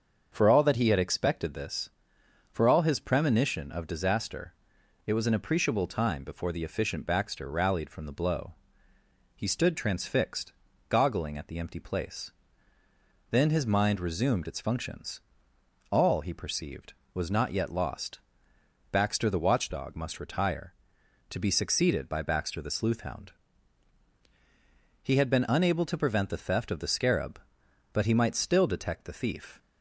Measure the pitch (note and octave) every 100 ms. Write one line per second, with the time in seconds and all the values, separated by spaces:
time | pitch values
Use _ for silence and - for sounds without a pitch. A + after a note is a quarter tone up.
0 | _ _ _ - G#2 C3 D3 B2 A#2 G2
1 | F#2 - C#3 - D#2+ C#2+ C#2+ - - _
2 | _ _ _ _ _ - A#2 D3+ D#3+ C3+
3 | - C3+ D#3+ A2 C#3 - C#2+ E2+ D#2+ D#2+
4 | F#2 G#2+ - - - _ _ _ _ _
5 | - A2 A2+ A2 - E3+ - G#2+ F2+ -
6 | A2+ C#2+ C2+ - F2 E2 D#2+ - - D#2
7 | D2 F2 G2+ - C#2 D#2 F#2 F#2 D2+ -
8 | D2+ C#2+ F2 D#2 - - _ _ _ _
9 | _ _ _ _ G#2 - F3 E3 A2 F2+
10 | - C3 - - - _ _ _ _ A2+
11 | C#3 G#2 D2+ D2 - E2 E2 E2+ - F#2+
12 | - - - _ _ _ _ _ _ _
13 | _ _ _ A#2 D3+ D#3 B2 G2+ G#2 G2
14 | F2 E2 C3+ G#2 D2+ - - B2 - -
15 | - - _ _ _ _ _ _ _ G#2
16 | F3+ E2+ D#2 E2 E2+ - D2+ C2+ - -
17 | _ F#2 E2+ G#2+ B2+ F#2+ D#2+ E2+ E2 -
18 | - - _ _ _ _ _ _ _ G2
19 | G#2 - A2+ F#2 F2 A#2 - C#2+ C#2 D2+
20 | D#2+ - - - G2 D2 - _ _ _
21 | _ _ _ F#2+ G2 - F#2+ - F3 F#2+
22 | C2+ D#2 D2+ D#2 - - D2 - A2 A#2
23 | - - - _ _ _ _ _ _ _
24 | _ _ _ _ _ _ _ _ _ _
25 | - C3+ C3+ B2 - C#3 F3+ E3 E3 D#3+
26 | C#3 G#2 F#2+ - - F#2+ - E2 - -
27 | B2+ F#2 C2+ - _ _ _ _ _ G#2+
28 | G#2 A2+ A#2+ - - F3+ D#3+ F2+ - E2+
29 | - - A#2 - - - _ _